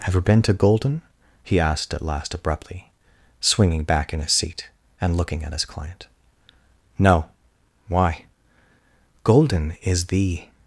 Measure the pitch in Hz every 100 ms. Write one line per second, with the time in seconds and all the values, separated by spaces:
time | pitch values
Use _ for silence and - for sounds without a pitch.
0 | - 92 90 110 110 95 98 110 135 156
1 | _ _ _ _ - 92 80 76 - 76
2 | 78 73 - 78 - 73 - 90 _ _
3 | _ _ _ _ - - 95 80 78 78
4 | 73 80 73 - 82 - - _ _ _
5 | 90 85 87 82 78 78 - - 78 90
6 | - _ _ _ _ _ _ _ _ -
7 | 98 85 - _ _ _ _ _ - 87
8 | 90 80 - _ _ _ _ _ _ _
9 | _ _ - 113 156 90 76 85 95 90
10 | 87 92 95 85 - _